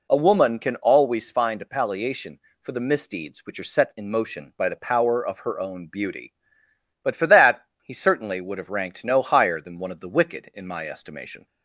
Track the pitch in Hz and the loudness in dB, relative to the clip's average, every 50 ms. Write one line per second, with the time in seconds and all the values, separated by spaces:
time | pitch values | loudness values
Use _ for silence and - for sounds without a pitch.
0 | _ _ - 143 151 185 208 190 143 117 117 110 - 135 120 - - 113 131 147 | _ _ 2 4 6 4 6 6 4 2 2 -2 -4 -4 -4 0 4 6 6 6
1 | 143 120 120 113 - - _ 127 117 113 110 104 - _ - 135 123 107 98 95 | 6 4 0 -4 -4 -4 _ -2 -2 -2 -4 -6 -10 _ -4 -4 -2 -2 -2 -4
2 | 110 131 131 - - 87 73 _ _ _ _ _ _ - 127 120 123 135 147 143 | -4 -4 -4 -6 -10 -12 -14 _ _ _ _ _ _ -8 -6 -6 0 0 0 0
3 | - - 104 87 78 73 - - _ - - - 92 - - 151 135 - _ - | 0 -6 -8 -10 -10 -10 -12 -14 _ -12 -12 -10 -10 -2 2 2 2 2 _ -12
4 | 104 101 110 113 113 - - - 73 64 _ - 95 92 85 _ - - 123 120 | -8 -4 -2 -2 -2 -4 -8 -12 -14 -16 _ -2 -2 -2 -2 _ -4 -2 0 2
5 | 120 120 117 123 - - 98 - - 120 - - 95 98 95 90 87 78 - 98 | 2 2 2 0 -2 -4 -8 -6 -6 -6 -4 -4 -6 -6 -6 -12 -14 -10 -6 -4
6 | 101 95 82 - 62 62 _ _ _ _ _ _ _ _ _ _ _ _ _ _ | -4 -4 -4 -10 -16 -18 _ _ _ _ _ _ _ _ _ _ _ _ _ _
7 | _ 135 123 - 165 160 202 190 143 123 117 - _ _ _ _ _ - 127 - | _ -6 -2 -2 4 6 8 8 8 6 4 2 _ _ _ _ _ -10 -8 0
8 | - 190 180 - 110 104 95 92 90 92 101 95 90 - 101 101 95 90 87 - | 2 2 2 2 -2 -6 -6 -6 -6 -8 -8 -8 -8 -6 -6 -6 -6 -6 -10 -10
9 | - 113 131 135 127 - 156 135 113 92 82 78 76 87 87 87 92 92 90 82 | -4 0 2 2 2 4 4 4 4 4 0 -4 -8 -12 -10 -8 -8 -8 -8 -10
10 | - 90 98 160 165 170 - - - - _ 101 95 92 87 82 80 76 67 - | -12 -2 0 0 0 0 -4 -16 -16 -16 _ -14 -10 -10 -8 -8 -8 -8 -10 -12
11 | - - 76 69 64 64 - - _ _ _ _ | -14 -14 -14 -14 -14 -14 -16 -18 _ _ _ _